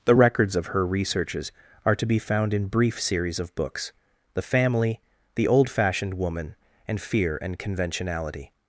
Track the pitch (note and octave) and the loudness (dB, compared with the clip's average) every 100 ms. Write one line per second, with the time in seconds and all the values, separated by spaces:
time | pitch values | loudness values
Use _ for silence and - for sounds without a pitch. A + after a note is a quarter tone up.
0 | - A#2+ A#2+ - G2+ F#2 E2 G2 F2+ F#2+ | 6 6 6 4 0 0 -2 -2 0 0
1 | G2 F#2+ E2 D2+ D2+ _ _ - A2 G#2 | 0 -2 -2 -6 -8 _ _ -4 0 0
2 | A2+ A2+ - G#2+ G#2+ G#2 G2 A2+ A#2+ - | 0 0 0 0 0 0 0 2 2 0
3 | - F2+ F2 E2 E2+ - D2+ - - _ | -4 -2 -2 -4 -6 -4 -6 -6 -12 _
4 | _ _ _ - - C3 B2+ A#2 A2+ A2 | _ _ _ -8 -2 0 2 2 0 -4
5 | _ _ _ - A2+ C3 C3 - G2+ F2+ | _ _ _ -2 4 4 4 2 0 0
6 | G2 F#2 F2+ E2 D#2 - _ _ - G#2 | -6 -2 -4 -4 -8 -14 _ _ -8 -6
7 | - A2+ F2 D#2 F#2 F2+ G#2 F#2 F2 - | -2 0 0 -2 -6 -6 -6 -4 -4 -4
8 | F#2 E2 D#2 D2+ C2+ _ | -4 -4 -6 -10 -16 _